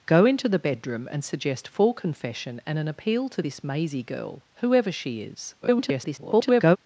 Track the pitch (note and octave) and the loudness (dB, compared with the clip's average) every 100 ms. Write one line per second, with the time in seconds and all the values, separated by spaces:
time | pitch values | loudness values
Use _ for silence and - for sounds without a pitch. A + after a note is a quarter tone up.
0 | - E3 A3+ C4+ B3 F#3+ D3 A#2+ C3 A#2 | 6 6 6 4 0 0 0 -4 -4 -6
1 | B2+ D3 - D3 D3 C3 - - G#3+ A#3+ | -6 -8 -6 -6 -4 -4 -8 0 0 2
2 | F3+ C#3+ B2 A2+ - A#2+ - D#3 D#3 D3+ | -6 -6 -8 -10 -12 -10 -6 -4 -4 -4
3 | A3 A#3 C4 - D3 - C#3+ C#3+ E3 C#3 | -4 -2 -4 -6 -6 -8 -6 -4 -4 -4
4 | A#2+ B2+ A2 C#3 _ _ A#3+ B3+ G#3 D#3+ | -8 -10 -10 -14 _ _ 2 4 2 -4
5 | C#3 A2+ G#2 - - _ - A#3+ - C3 | -6 -8 -10 -12 -16 _ 0 2 2 -2
6 | - C#3+ - A3 - B3 E3 F3 | -4 -8 2 2 4 4 6 4